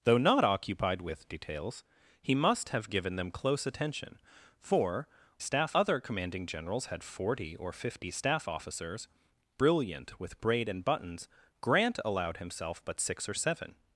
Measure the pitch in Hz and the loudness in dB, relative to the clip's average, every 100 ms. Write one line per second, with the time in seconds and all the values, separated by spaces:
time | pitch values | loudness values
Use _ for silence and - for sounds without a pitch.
0 | - 120 151 269 113 98 - 95 95 92 | 8 8 8 6 6 4 0 -2 0 0
1 | 85 80 - 80 - 76 87 - _ _ | -4 -8 -10 -10 -6 -6 -6 -10 _ _
2 | _ _ - 135 165 233 - 120 107 98 | _ _ 0 4 4 2 0 -4 0 -2
3 | 90 92 90 - 131 139 135 - 151 - | 0 -2 -4 -2 0 0 -2 -4 -4 -4
4 | - - _ - - _ - 190 95 95 | -10 -16 _ -20 -20 _ 0 2 2 -2
5 | 147 _ _ _ - 139 156 170 208 147 | -6 _ _ _ -2 0 2 2 4 0
6 | - 104 90 92 90 80 82 117 - 82 | -2 -4 -2 -4 -6 -6 -4 -4 -4 -8
7 | - - 95 - 78 82 90 - 123 - | -8 -4 -2 -2 -4 -6 -8 -6 -6 -6
8 | - - 135 156 - 80 - - 82 95 | -8 -2 0 0 -2 -6 -8 -8 -8 -8
9 | - _ _ _ _ - 139 170 110 73 | -12 _ _ _ _ 2 4 4 0 -6
10 | - - 90 - 110 117 113 92 90 151 | -12 -10 -10 -2 0 2 0 -2 0 0
11 | 87 85 - _ _ _ - 160 233 - | -4 -10 -12 _ _ _ 4 4 4 2
12 | 110 95 85 85 87 - 82 85 - - | 0 0 0 -4 -8 -6 -6 -6 -6 -4
13 | - - - 98 156 170 - - _ | -2 -2 -4 0 0 -2 -8 -14 _